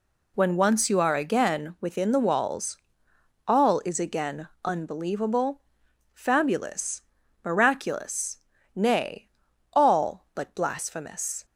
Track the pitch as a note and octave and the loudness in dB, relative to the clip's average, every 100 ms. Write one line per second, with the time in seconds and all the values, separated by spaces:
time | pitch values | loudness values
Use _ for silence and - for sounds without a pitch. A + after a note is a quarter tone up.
0 | _ _ _ - F#3 F3+ G3 A3 - G3 | _ _ _ 0 2 4 4 4 2 2
1 | E3 D3 D3+ A3+ A3+ D3+ D3+ F3 F3 F3+ | 2 0 0 2 2 0 -6 -8 -6 -2
2 | F#3+ C4+ G#3+ C#3 A2 D#2 - - _ _ | 0 2 2 0 -2 -6 -8 -12 _ _
3 | _ _ _ _ - B3 C4+ F3 F3+ E3 | _ _ _ _ 0 4 4 2 -2 -4
4 | E3+ D#3+ D3 D3 E3 _ - F3 D#3+ D#3 | -4 -4 -4 -6 -14 _ -6 -4 -6 -6
5 | E3+ G3+ A3 A#3+ B3+ C#4 _ _ _ _ | -4 -2 0 0 -2 -6 _ _ _ _
6 | _ _ - C4+ D4+ E3+ - - - - | _ _ 0 2 2 0 -4 -8 -8 -10
7 | _ _ _ _ F3 E3+ A#3+ C4+ - - | _ _ _ _ -4 2 2 2 -6 -6
8 | - - - - _ _ _ F#3 A3+ G#3 | -8 -8 -8 -12 _ _ _ -2 2 2
9 | - - _ _ _ _ _ C#4+ C#4+ E3+ | -2 -12 _ _ _ _ _ 4 6 6
10 | - - _ - C#3+ - D#3 - - E3 | 2 -6 _ -12 -10 -4 -4 -4 -10 -10
11 | D3 - - - - | -12 -8 -8 -8 -12